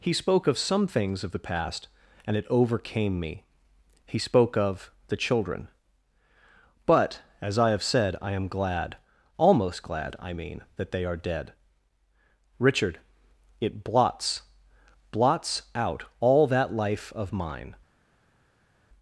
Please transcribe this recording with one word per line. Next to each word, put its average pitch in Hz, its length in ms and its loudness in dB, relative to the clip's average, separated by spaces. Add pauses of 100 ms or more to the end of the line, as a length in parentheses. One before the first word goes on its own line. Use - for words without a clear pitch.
He 175 120 0
spoke 185 340 2
of 135 100 2
some 196 300 2
things 98 360 0
of 95 80 -6
the - 140 -8
past, 82 420 -4 (380)
and 104 100 0
it 104 140 -2
overcame 113 680 2
me. 80 240 -6 (640)
He - 100 -6
spoke 120 400 4
of, 98 340 -2 (160)
the 101 100 -4
children. 104 500 -2 (1160)
But, 147 360 4 (200)
as 101 160 -2
I 113 140 4
have 104 120 0
said, 101 380 0
I 98 100 -6
am 95 160 -4
glad, 90 480 -4 (420)
almost 139 440 2
glad - 380 -8
I 90 140 -10
mean, 82 280 -10 (140)
that 95 160 -6
they 92 140 -2
are 87 120 -4
dead, 80 360 -6 (1040)
Richard. 120 400 2 (600)
It 104 240 -4
blots - 580 2 (720)
blots 131 500 0 (120)
out 101 300 -4 (140)
all 135 300 6
that 127 260 0
life 104 400 -4
of 101 180 -8
mine!" 80 440 -8 (1300)